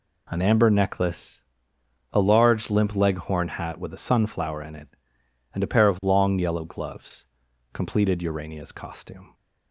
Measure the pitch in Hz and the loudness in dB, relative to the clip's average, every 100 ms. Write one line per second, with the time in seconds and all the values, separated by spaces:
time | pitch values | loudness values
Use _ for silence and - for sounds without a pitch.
0 | _ _ - 85 95 110 117 101 95 - | _ _ -8 0 2 4 6 4 2 0
1 | 90 82 - - _ _ _ _ _ _ | -2 -2 -14 -20 _ _ _ _ _ _
2 | _ 107 98 110 120 110 - 104 104 101 | _ 0 4 6 6 2 0 0 2 2
3 | 98 92 - 92 87 - 95 87 87 80 | 0 0 -2 -2 -2 -4 -8 -6 -10 -8
4 | - 120 107 - 78 78 76 78 78 _ | 0 2 2 -2 -6 -6 -10 -14 -16 _
5 | _ _ _ _ _ 98 95 120 104 92 | _ _ _ _ _ -6 0 4 4 4
6 | 95 95 98 95 87 85 80 - 73 - | 2 2 2 2 0 -2 -6 -8 -8 -10
7 | - - _ _ _ _ _ - 92 107 | -16 -18 _ _ _ _ _ -6 -2 2
8 | 98 87 85 78 78 78 73 - - - | 2 0 -2 -6 -8 -12 -14 -14 -14 -14
9 | - 92 95 _ _ _ _ | -16 -18 -20 _ _ _ _